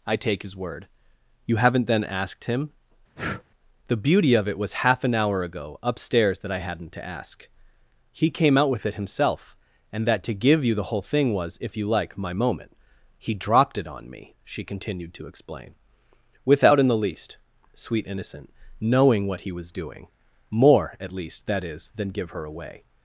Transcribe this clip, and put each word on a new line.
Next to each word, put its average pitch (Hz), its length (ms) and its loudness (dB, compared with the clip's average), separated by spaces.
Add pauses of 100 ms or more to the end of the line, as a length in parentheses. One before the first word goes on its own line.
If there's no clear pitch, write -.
"I 110 100 0
take 107 260 -2
his 95 140 -12
word." 92 320 -8 (580)
"You 117 120 2
haven't 123 300 4
then 110 160 2
asked 95 420 -6
him?" 131 260 -4 (1160)
"The 123 80 0
beauty 139 380 4
of 104 140 2
it 98 100 -4
was - 260 -4
half 127 200 4
an 120 100 2
hour 104 280 0
ago, 76 400 -8
upstairs 117 580 2
that 95 120 -6
I 92 80 -4
hadn't 82 340 -10
to - 100 -12
ask. - 440 -14 (640)
He 160 180 0
came 143 280 4
out 143 120 4
with 123 160 -4
it 104 100 -2
himself, 104 600 -2 (360)
and 110 160 -2
that 110 160 0
to 117 100 -4
give 135 300 4
you 117 100 2
the 101 160 -2
whole 104 120 -2
thing 143 320 0
was, 85 260 -4
if 113 160 -8
you 104 120 -2
like, 101 300 -2
my 90 140 -6
moment. 101 440 -2 (420)
He - 160 -4
dropped 113 440 2
it 82 100 -6
on 62 220 -14
me," 53 340 -18
she - 200 -12
continued 92 500 -8
to 78 120 -12
explain, - 480 -14 (720)
"without 139 340 8
in 135 80 6
the 117 100 4
least, - 400 -6 (360)
sweet - 320 -4
innocent, 92 440 -10 (300)
knowing 117 460 4
what 95 160 -4
he 95 100 -6
was 87 200 -8
doing; 69 360 -10 (420)
more, 113 500 6
at 92 120 -8
least, 90 340 -8
that 98 180 -2
is, 80 320 -10
than 101 160 -4
give 95 180 -6
her 82 140 -8
away." 78 420 -12 (200)